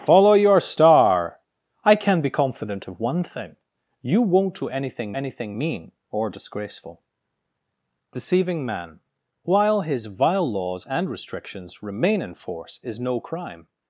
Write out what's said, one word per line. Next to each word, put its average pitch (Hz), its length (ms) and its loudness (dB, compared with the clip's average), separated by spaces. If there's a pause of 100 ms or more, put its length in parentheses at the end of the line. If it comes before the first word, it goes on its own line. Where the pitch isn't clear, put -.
Follow 196 300 6
your 202 260 6
star! 113 800 4 (460)
I 214 100 8
can 196 260 2
be 139 100 0
confident 104 560 -4
of 92 120 -12
one 139 240 -2
thing, 98 320 -12 (460)
you 196 200 0
won't 190 340 2
do - 120 -8
anything 123 500 -6
anything 120 500 -8
mean 113 340 -6 (200)
or 107 200 -4
disgraceful. - 720 -12 (1080)
Deceiving 170 540 -2
Man 87 360 -8 (420)
while 208 380 2
his 135 260 -4
vile 139 440 0
laws 92 360 -4
and 151 220 -4
restrictions 92 760 -12
remain 143 380 -2
in 101 140 -10
force - 480 -12
is 110 160 -8
no 123 200 -2
crime. 104 480 -12 (220)